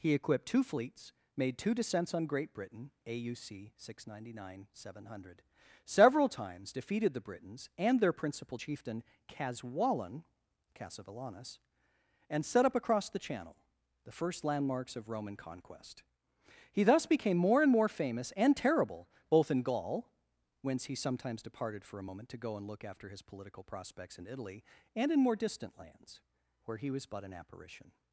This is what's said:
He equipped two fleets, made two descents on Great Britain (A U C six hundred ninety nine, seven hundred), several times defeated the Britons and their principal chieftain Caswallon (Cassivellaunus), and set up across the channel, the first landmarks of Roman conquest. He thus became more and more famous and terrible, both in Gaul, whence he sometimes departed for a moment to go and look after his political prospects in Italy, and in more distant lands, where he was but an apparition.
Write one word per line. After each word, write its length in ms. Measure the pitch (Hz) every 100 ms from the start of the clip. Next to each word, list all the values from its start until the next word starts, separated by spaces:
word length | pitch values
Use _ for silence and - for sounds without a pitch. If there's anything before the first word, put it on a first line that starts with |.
He 140 | 160
equipped 320 | 143 - 127 -
two 160 | 254
fleets, 500 | 262 139 123 - - _ _ -
made 220 | 131 123
two 160 | 208
descents 400 | 233 220 175 175
on 120 | 170 156
Great 280 | 143 151
Britain 380 | - 95 110 139 _ -
(A 120 | 120
U 180 | 117 120
C 380 | - 98 104 _
six 300 | - 107 -
hundred 100 | 107
ninety 280 | 113 113
nine, 240 | 95 95 101
seven 360 | - 104 98 104
hundred), 340 | 107 90 87 _ _ - -
several 460 | - - 240 302 277
times 420 | - 101 90 104
defeated 420 | 131 - 202 208
the 60 | 123
Britons 480 | 101 87 92 120 - -
and 220 | 208 254
their 140 | 196
principal 440 | - 151 - -
chieftain 480 | 120 - 147 - 113 - _ -
Caswallon 960 | - 135 120 123 139 247 170 92 135 - _ _ _ _
(Cassivellaunus), 840 | - 95 - 95 107 131 95 127 - _ _ _ _ _ _ _
and 160 | 151
set 220 | 151 240 254
up 80 |
across 340 | 254 - 214 -
the 80 | 190
channel, 400 | - 120 82 - _ _ _ _
the 80 | -
first 340 | - 170 170
landmarks 500 | 151 143 139 127 127
of 140 | 123 107
Roman 260 | 110 104
conquest. 680 | 101 - 90 - 87 - - _ _ _ _ - - -
He 120 | -
thus 240 | 202 311 -
became 320 | 302 214 175
more 240 | 180 254
and 80 | 302
more 180 | 233 214
famous 420 | - 139 117 127
and 220 | - 254
terrible, 520 | 277 254 311 113 85 - _ _
both 180 | 160 151
in 140 | 135
Gaul, 480 | 123 117 87 170 - _ _ _ _ _
whence 240 | 135 127
he 100 | -
sometimes 460 | 131 139 127 131 113
departed 420 | 110 - 113 104
for 160 | - 101
a 100 | 95
moment 240 | 95 117
to 80 | 120
go 180 | 117 104
and 100 | 101
look 180 | 107
after 260 | 104 95 101
his 120 | 101
political 400 | - 98 98 -
prospects 560 | 95 98 92 - 92 -
in 80 | 90
Italy, 380 | 135 104 101 _ - _ 214
and 160 | 285
in 80 | 311
more 160 | 254 220
distant 420 | 220 - 110 -
lands, 420 | 85 - - - _ _ _ _
where 140 | - 110
he 120 | 139
was 160 | 135 -
but 160 | 101
an 120 | 98
apparition. 600 | 90 82 87 87 - 87 _ _